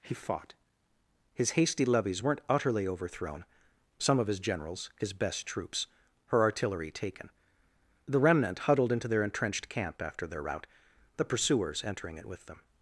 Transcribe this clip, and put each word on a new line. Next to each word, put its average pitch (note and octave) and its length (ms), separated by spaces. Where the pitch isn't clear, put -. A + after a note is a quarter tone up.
He - 120
fought: - 400
his A#2+ 180
hasty D#3+ 340
levies G2+ 380
weren't C#3+ 260
utterly A#2 400
overthrown; F2+ 560
some C#3 200
of A2 100
his G2+ 120
generals, F2+ 560
his G2 160
best F#2+ 340
troops, - 420
her A#2+ 140
artillery G2 480
taken; - 400
the C3+ 100
remnant C3 420
huddled B2+ 320
into A#2+ 160
their A2 140
entrenched G2+ 460
camp F2+ 340
after D#2+ 240
their D#2 160
rout, D2 280
the D#3 100
pursuers A2 580
entering F2+ 340
it - 100
with F#2 180
them. E2+ 160